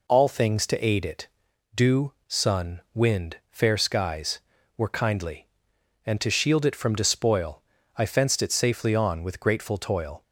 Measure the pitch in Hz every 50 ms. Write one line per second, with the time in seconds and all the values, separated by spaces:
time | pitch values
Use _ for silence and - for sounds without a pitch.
0 | _ - 123 127 143 135 - - 120 110 107 104 - - - - - 110 104 98
1 | 92 82 - - - _ _ _ _ _ _ _ _ _ - 107 123 127 131 135
2 | 143 139 _ _ _ _ - - - 113 98 92 87 85 87 87 _ _ _ 110
3 | 117 117 107 95 87 82 - - _ _ _ - 120 110 107 101 - - - 107
4 | 95 85 80 78 76 - - - _ _ _ _ _ _ _ - 113 101 - -
5 | 120 110 107 98 85 82 76 - _ _ _ _ _ _ _ _ _ _ _ _
6 | _ 113 110 107 - 117 - - - 147 156 156 143 143 - - - 117 107 101
7 | 101 - - - - 113 107 95 85 78 78 - _ _ _ _ _ _ _ -
8 | 113 - - 135 135 135 - - 107 - - - - 123 110 - - 113 107 110
9 | 110 98 85 82 85 92 - - - 110 107 107 - - 107 95 - - 104 90
10 | 80 71 71 - _ _